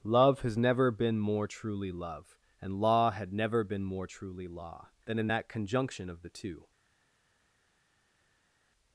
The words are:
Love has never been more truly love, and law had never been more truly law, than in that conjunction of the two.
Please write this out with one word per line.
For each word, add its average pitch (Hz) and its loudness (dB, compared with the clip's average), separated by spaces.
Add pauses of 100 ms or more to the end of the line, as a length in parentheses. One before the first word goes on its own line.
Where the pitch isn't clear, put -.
Love 123 6
has 113 -2
never 123 4
been 113 2
more 104 0
truly 101 -6
love, 85 -10 (240)
and 95 -4
law 113 6
had 98 -6
never 110 0
been 98 -4
more 95 -4
truly 92 -10
law, 85 -12 (180)
than 113 -2
in 110 2
that 110 0
conjunction 110 -4
of 85 -12
the 87 -14
two. - -10 (2250)